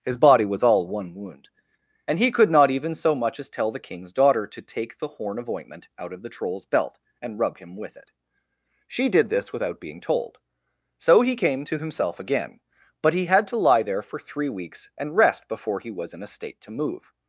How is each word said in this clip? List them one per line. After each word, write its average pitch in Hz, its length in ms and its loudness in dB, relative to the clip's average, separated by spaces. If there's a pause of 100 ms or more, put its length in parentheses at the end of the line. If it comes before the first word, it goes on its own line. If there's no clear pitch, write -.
His 127 140 -4
body 127 280 8
was 98 180 -2
all 104 240 4
one 95 260 -8
wound, 90 360 -14 (580)
and 156 100 -2
he 240 140 2
could 214 180 4
not 147 220 6
even 143 240 -4
so 160 180 0
much 120 260 -2
as - 100 -12
tell 110 220 -2
the 131 80 -10
King's 90 340 -14
daughter 131 340 4
to - 140 -14
take - 360 -8
the 156 100 -6
horn 104 300 -6
of 120 120 -8
ointment 87 400 -8 (100)
out 90 140 -8
of 92 100 -14
the 117 60 -10
Troll's 98 360 -6
belt - 340 -2 (220)
and 110 180 -10
rub 95 180 -2
him 90 180 -16
with 98 220 -12
it. - 140 -20 (760)
She 262 220 -2
did 160 200 4
this 101 240 -2
without 98 280 -6
being 82 200 -12
told; - 380 -4 (600)
so 196 240 6
he 254 120 0
came 143 300 -2
to 151 160 -6
himself 143 400 -4
again, 101 400 -4 (420)
but 160 120 4
he 180 140 -2
had 196 200 2
to 240 100 -6
lie 131 260 4
there 101 200 -4
for - 160 -12
three 143 300 -6
weeks 92 480 -10
and 147 180 -8
rest 196 320 2
before 107 320 -6
he 117 120 -10
was 87 220 -8
in 87 100 -14
a 104 40 -10
state - 320 -12
to 107 140 -18
move. 120 400 -6 (160)